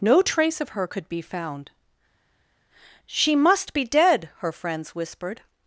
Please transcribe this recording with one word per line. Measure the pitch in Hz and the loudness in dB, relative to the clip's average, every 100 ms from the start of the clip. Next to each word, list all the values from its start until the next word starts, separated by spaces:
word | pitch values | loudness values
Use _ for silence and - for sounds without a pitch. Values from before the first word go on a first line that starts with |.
No | 202 311 | 6 4
trace | 392 - 320 320 | 4 0 -2 -2
of | 294 | -8
her | 214 | -6
could | 185 196 160 | -6 -6 -8
be | 170 | -10
found." | - 180 165 143 139 _ _ _ _ _ _ _ _ _ _ _ - _ _ | -8 -8 -8 -10 -14 _ _ _ _ _ _ _ _ _ _ _ -20 _ _
She | - 311 | -2 2
must | 294 311 392 - | 4 4 2 0
be | 294 | -6
dead," | 247 294 359 277 160 _ | 0 4 4 2 -2 _
her | 170 | -6
friends | - 175 160 160 | -4 -6 -6 -6
whispered. | 170 165 - 180 226 _ _ | -8 -8 -8 -10 -10 _ _